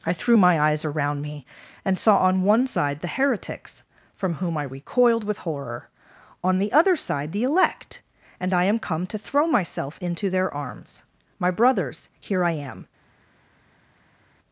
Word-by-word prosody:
I 165 - +1
threw 235 +5 +3
my 180 -5 +6
eyes 150 +1 +1
around 145 -1 -1
me, 150 -1 -7 0.4
and 190 -1 +1
saw 215 -3 +5
on 185 0 +3
one 215 +6 +4
side 145 - -2
the 175 - -4
heretics, 270 -5 -2 0.3
from 185 -4 -2
whom 170 -1 -3
I 150 - -1
recoiled 230 - +1
with 210 0 -3
horror; 140 -8 -6 0.5
on 185 +1 +2
the 205 +2 -1
other 340 +7 +5
side 145 - -3
the 205 +3 -2
elect, 305 +9 0 0.4
and 185 +1 -2
I 180 0 +3
am 210 +4 +2
come 180 -4 -3
to 215 - -5
throw 285 +8 +1
myself 165 - -1
into 180 +2 -2
their 185 0 0
arms. 145 -3 -8 0.4
My 180 0 +2
brothers, 240 +8 +1
here 185 -3 -1
I 170 - +2
am." 145 -4 -8
185 Hz, 165 wpm, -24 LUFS, 150-215 Hz, 0.5 s, my